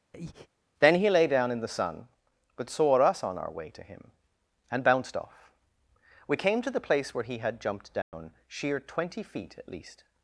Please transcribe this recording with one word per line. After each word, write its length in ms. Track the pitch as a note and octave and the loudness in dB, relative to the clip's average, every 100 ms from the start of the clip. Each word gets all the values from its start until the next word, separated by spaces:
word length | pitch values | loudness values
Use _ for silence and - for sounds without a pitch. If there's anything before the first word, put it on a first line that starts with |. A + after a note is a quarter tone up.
| _ - E3 - - _ _ _ | _ -16 -14 -16 -20 _ _ _
Then 180 | D3 F3 | 6 6
he 140 | G#3 | 4
lay 160 | F3+ D#3+ | 4 4
down 240 | C3+ B2 | 2 0
in 100 | A#2+ | -4
the 80 | A2 | -6
sun, 400 | - F2+ E2 A#2+ _ _ _ _ | -4 -4 -4 -16 _ _ _ _
but 140 | - A#2+ | -12 -10
saw 300 | - D3+ B2+ | 0 4 6
us 240 | D3+ F#3+ | 4 2
on 160 | G#2 F2+ | -6 -6
our 140 | D#2+ | -8
way 180 | D#2+ E2 | -10 -12
to 140 | - | -16
him, 280 | - F2+ - _ _ _ _ _ _ | -18 -18 -20 _ _ _ _ _ _
and 140 | B2 | 2
bounced 320 | C3 C3 B2+ | 4 4 2
off. 360 | F2+ E2 - - _ _ _ _ _ _ - - | -8 -8 -18 -20 _ _ _ _ _ _ -20 -4
We 80 | |
came 260 | C#3+ F#3+ A3+ | 0 2 0
to 100 | B3+ | -2
the 100 | - | -6
place 320 | - D3 C3+ | 0 0 0
where 100 | C3 | -6
he 140 | A#2 A#2 | -6 -4
had 240 | A#2 A2+ | -4 -2
jumped 320 | G#2+ G2+ - | -6 -6 -8
down 380 | - - E2 D#2+ _ _ | -8 -8 -12 -16 _ _
sheer 320 | - D3 C#3+ | -8 -4 -4
twenty 440 | - - F3 A3+ | -6 -6 -6 -10
feet 320 | - - - - | -10 -12 -12 -16
at 120 | - | -14
least. 360 | E2 - - _ _ | -14 -14 -20 _ _